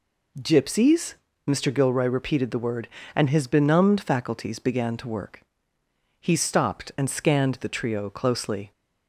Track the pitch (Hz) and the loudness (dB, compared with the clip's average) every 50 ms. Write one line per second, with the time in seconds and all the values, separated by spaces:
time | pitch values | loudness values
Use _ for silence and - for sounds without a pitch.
0 | _ _ _ _ _ _ _ 147 120 - 160 139 - - - 208 233 285 320 330 | _ _ _ _ _ _ _ -12 0 4 4 4 4 2 0 2 4 4 4 4
1 | - - - _ _ _ _ _ _ - 143 - - 151 120 139 135 131 123 131 | 0 -8 -14 _ _ _ _ _ _ -2 -2 0 -2 -2 2 2 2 2 2 0
2 | 127 127 120 127 - - 160 139 131 113 123 120 110 120 120 117 107 - - - | 0 0 -2 -2 -2 -2 -2 -2 -2 -2 -4 -4 -4 -4 -4 -6 -8 -12 -16 -20
3 | - - - - 156 127 147 160 135 120 - 151 147 143 156 175 190 202 202 196 | -20 -6 0 0 2 2 2 0 0 2 2 4 4 4 4 4 4 4 2 0
4 | - - 147 123 - - 113 - - 107 113 - _ 131 117 123 120 117 117 117 | 0 -2 -2 -2 -2 -6 -8 -8 -8 -10 -10 -4 _ -2 -2 0 -2 -2 -4 -6
5 | - 123 110 101 - - - - _ _ _ _ _ _ _ _ _ _ _ _ | -6 -6 -6 -6 -8 -10 -16 -20 _ _ _ _ _ _ _ _ _ _ _ _
6 | _ _ _ _ - - 170 156 - - - 180 143 208 - - - - - - | _ _ _ _ 0 0 0 2 0 0 0 0 0 0 -4 -6 -14 -12 -6 -4
7 | 135 131 - - - 160 147 139 135 135 127 - - 107 - - - 120 110 101 | -4 -4 -4 0 0 2 2 4 2 0 -2 -4 -6 -8 -6 -4 -4 -4 -4 -4
8 | 101 101 _ - - 127 120 - - - 110 101 95 98 _ _ _ _ _ _ | -6 -8 _ -2 -2 -2 0 -2 -4 -6 -6 -6 -8 -14 _ _ _ _ _ _
9 | _ | _